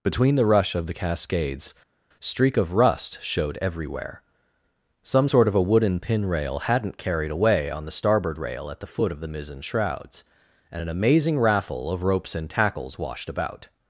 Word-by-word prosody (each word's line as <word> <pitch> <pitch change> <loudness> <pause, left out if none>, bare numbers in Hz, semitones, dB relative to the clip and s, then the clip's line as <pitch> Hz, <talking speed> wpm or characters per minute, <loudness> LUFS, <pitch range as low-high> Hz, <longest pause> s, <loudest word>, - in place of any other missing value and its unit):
Between 130 +3 +3
the 125 -5 +4
rush 105 -3 +4
of 85 -2 -3
the - - -6
cascades, 85 -5 -1 0.4
streak 130 +1 +2
of 85 -2 +1
rust 120 +6 +3
showed 75 -1 -2
everywhere. 85 -5 -6 0.8
Some 135 +1 +4
sort 120 -5 +6
of 105 - -3
a 100 - +5
wooden 100 -1 +3
pin 105 0 -2
rail 75 -7 -2
hadn't - - -1
carried 80 -4 -3
away 85 -3 +2
on 75 +1 -7
the 80 - -10
starboard 105 -7 +1
rail - - -7
at - - -12
the - - -11
foot - - -1
of 75 - -8
the 80 - -8
mizzen 75 -3 -10
shrouds, - - -4 0.5
and 85 - -8
an 85 0 -6
amazing 145 - +3
raffle 100 - +1
of 90 -1 -4
ropes 95 0 0
and 80 -1 -6
tackles 65 - -1
washed - - -6
about. - - -6
90 Hz, 180 wpm, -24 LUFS, 80-110 Hz, 0.8 s, sort